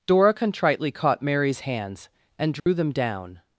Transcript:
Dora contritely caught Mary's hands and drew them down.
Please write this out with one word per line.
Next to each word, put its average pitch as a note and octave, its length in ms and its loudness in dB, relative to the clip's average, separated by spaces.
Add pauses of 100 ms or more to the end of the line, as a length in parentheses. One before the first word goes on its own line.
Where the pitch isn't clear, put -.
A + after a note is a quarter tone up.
Dora F#3+ 260 6
contritely E3 600 0
caught C#3 300 0
Mary's C#3+ 400 0
hands G#2 480 -8 (280)
and D3+ 160 -2
drew F3 200 -2
them D#3+ 180 0
down. G2 500 -4 (160)